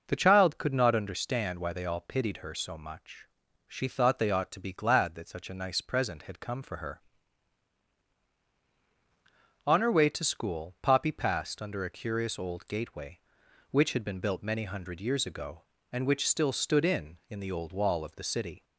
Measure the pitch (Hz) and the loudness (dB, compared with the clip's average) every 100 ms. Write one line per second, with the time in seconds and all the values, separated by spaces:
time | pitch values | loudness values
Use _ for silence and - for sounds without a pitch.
0 | - 143 185 208 180 - 156 131 123 113 | -4 2 6 8 6 4 -2 4 4 4
1 | 101 110 - 123 101 87 87 87 90 85 | -2 -6 -4 -2 -2 -2 -4 -2 -4 -4
2 | - 135 113 92 82 78 - 80 78 78 | -2 -2 -2 -4 -8 -8 -8 -8 -10 -14
3 | - - - _ _ _ _ - 131 - | -16 -20 -20 _ _ _ _ -6 -4 4
4 | 123 131 107 95 92 - 95 - 110 123 | 2 4 2 2 0 -6 -8 -2 4 4
5 | 87 80 85 92 - 92 92 - - 127 | 4 -4 -12 -12 -10 -8 -4 -6 -2 -2
6 | 123 80 - - - 127 - 87 73 73 | -2 -6 -12 -10 -8 -8 -8 -8 -8 -10
7 | _ _ _ _ _ _ _ _ _ _ | _ _ _ _ _ _ _ _ _ _
8 | _ _ _ _ _ _ _ _ _ _ | _ _ _ _ _ _ _ _ _ _
9 | _ _ _ _ _ _ - 175 233 185 | _ _ _ _ _ _ 4 4 6 6
10 | 151 - 151 - 107 80 85 - - 131 | 6 4 -4 -2 -4 -4 -6 -2 4 4
11 | 156 - 107 85 78 - 104 101 90 - | 4 0 0 0 -4 -8 -6 -4 -6 -6
12 | 117 113 113 - 92 87 - 104 117 - | -2 -2 -2 -4 -6 -6 -6 -6 -6 -10
13 | 71 85 _ _ _ _ _ 135 156 127 | -12 -14 _ _ _ _ _ 2 4 0
14 | 104 95 104 95 104 110 101 98 87 87 | -4 -2 -2 -2 -2 -4 -4 -6 -8 -6
15 | 107 139 123 - 73 - _ _ _ 127 | -2 -2 -2 -4 -8 -10 _ _ _ -2
16 | 131 139 - - 147 - - 147 165 143 | 0 0 0 2 0 0 2 2 4 0
17 | 76 80 _ 104 98 87 80 95 104 85 | -4 -16 _ -8 -4 -4 -4 0 2 2
18 | 78 - - - 95 78 _ | -4 -8 -4 -4 -4 -10 _